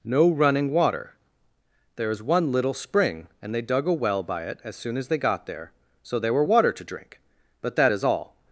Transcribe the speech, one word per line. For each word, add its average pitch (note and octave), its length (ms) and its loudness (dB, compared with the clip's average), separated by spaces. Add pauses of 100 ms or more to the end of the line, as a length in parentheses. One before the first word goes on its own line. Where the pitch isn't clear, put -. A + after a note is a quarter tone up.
"No C#3+ 280 4
running C#3+ 400 2
water. C#3+ 420 0 (800)
There A2+ 140 -2
is G#2+ 140 -4
one D#3 280 0
little B2+ 220 0
spring, F#2+ 540 -2 (120)
and G#2+ 140 -8
they A#2 80 -2
dug B2+ 260 -2
a F3+ 60 0
well G#2 300 0
by E2+ 220 -6
it G2+ 180 -8
as A2 120 -10
soon A#2+ 220 -6
as C3 120 -6
they D#3+ 100 0
got A2 260 -2
there; E2 280 -12 (280)
so - 160 -6
there A2+ 160 0
were C#3+ 100 2
water F3+ 300 4
to - 140 -12
drink, - 340 -14 (400)
but A#2+ 160 -4
that C3 160 4
is G#2 140 0
all. G2+ 320 -2 (160)